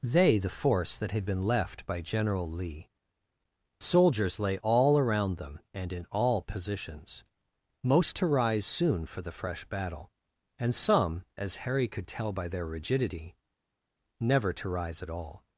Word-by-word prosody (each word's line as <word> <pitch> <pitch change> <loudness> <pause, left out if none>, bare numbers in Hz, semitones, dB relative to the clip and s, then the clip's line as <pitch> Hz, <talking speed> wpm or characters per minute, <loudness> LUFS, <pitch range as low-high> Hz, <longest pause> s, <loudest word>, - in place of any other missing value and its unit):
They 130 - +5
the 95 0 -3
force - - 0
that - - -5
had 105 -2 -2
been 95 -2 -2
left 115 +3 -1
by 85 - -4
General 100 -1 -2
Lee. 85 -1 -9 0.9
Soldiers 145 - +4
lay 95 -2 -1
all 125 +8 +5
around 105 -9 +1
them 75 -2 -12
and 95 -2 -7
in 90 -1 -7
all 115 0 +1
positions, 95 -5 -6 0.6
most 140 +7 +4
to 185 - +2
rise 115 -8 +2
soon 145 - +2
for - - -10
the - - -10
fresh - - -7
battle, 95 -5 -7 0.5
and 120 0 -1
some, 95 - +5
as 100 +4 -2
Harry 130 -2 0
could 95 -2 -9
tell 110 -2 -2
by 95 -3 -5
their 90 -1 -5
rigidity, 85 - -3 0.8
never 120 -5 +2
to 95 - -6
rise 85 -1 -4
at 90 - -9
all. 80 -2 -10
100 Hz, 160 wpm, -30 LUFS, 90-120 Hz, 0.9 s, They